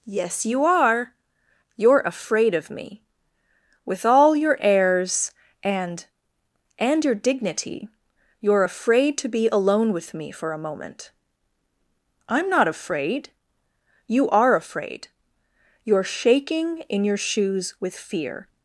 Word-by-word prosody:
"Yes, 200 -2 -4
you 260 +6 +1
are: 245 -9 +3 0.6
you're 240 +6 +6
afraid 220 +4 0
of 155 -1 -5
me. 225 -5 -14 0.8
With 190 -1 -6
all 280 +6 +7
your 300 -1 +2
airs 185 -2 +2 0.3
and 185 -3 -4 0.7
and 310 +1 +1
your 265 - +2
dignity, 215 - -4 0.5
you're 205 -3 +3
afraid 245 - +1
to 270 - -3
be 225 -2 0
alone 205 +2 +2
with 170 -2 -7
me 155 -2 -10
for 160 -1 -7
a 155 0 -10
moment." 155 -1 -12 1.2
"I'm 370 - 0
not 355 - +4
afraid." 160 - -5 0.7
"You 255 +3 +1
are 225 +5 +5
afraid. 460 -4 -8 0.8
You're 205 -4 +2
shaking 320 - 0
in 205 -2 -1
your 205 0 0
shoes 195 -3 -2
with 185 -1 -6
fear. - - -8
220 Hz, 120 wpm, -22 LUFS, 190-265 Hz, 1.2 s, all